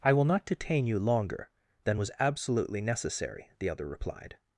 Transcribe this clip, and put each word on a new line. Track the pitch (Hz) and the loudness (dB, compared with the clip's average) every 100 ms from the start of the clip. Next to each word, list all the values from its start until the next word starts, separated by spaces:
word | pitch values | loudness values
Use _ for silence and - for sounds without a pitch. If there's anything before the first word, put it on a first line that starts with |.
"I | 135 | 6
will | 139 | 6
not | 143 190 | 4 2
detain | - 180 - 156 120 | 0 -4 0 0 2
you | 104 | 2
longer | 107 120 98 - - _ _ _ | 4 2 0 -6 -10 _ _ _
than | - 107 | -2 0
was | 101 - | -2 0
absolutely | 139 147 - 117 - 104 | 0 0 0 0 0 -2
necessary," | 107 117 - - 73 - - _ | -2 -2 -4 -4 -6 -8 -16 _
the | 95 | -4
other | 80 73 | -4 -6
replied. | 71 - - - - _ | -6 -8 -8 -16 -20 _